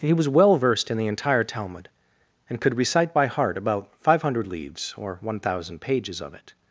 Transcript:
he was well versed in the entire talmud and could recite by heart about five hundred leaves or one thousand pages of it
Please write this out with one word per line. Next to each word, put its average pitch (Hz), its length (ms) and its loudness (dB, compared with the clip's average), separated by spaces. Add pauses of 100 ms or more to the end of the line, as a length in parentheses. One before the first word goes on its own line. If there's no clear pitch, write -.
he 156 120 2
was 165 140 2
well 170 300 6
versed 123 320 2
in 117 80 -2
the 113 80 -2
entire 113 380 0
talmud 92 440 -8 (640)
and 120 100 -6
could 127 160 0
recite 165 380 0
by 143 140 2
heart 117 320 -2
about 101 320 -2 (100)
five 160 220 4
hundred 120 260 -2
leaves 82 500 -10
or 98 240 -8
one 107 180 -6
thousand 87 420 -6
pages 104 400 -4
of 76 140 -12
it - 180 -20 (180)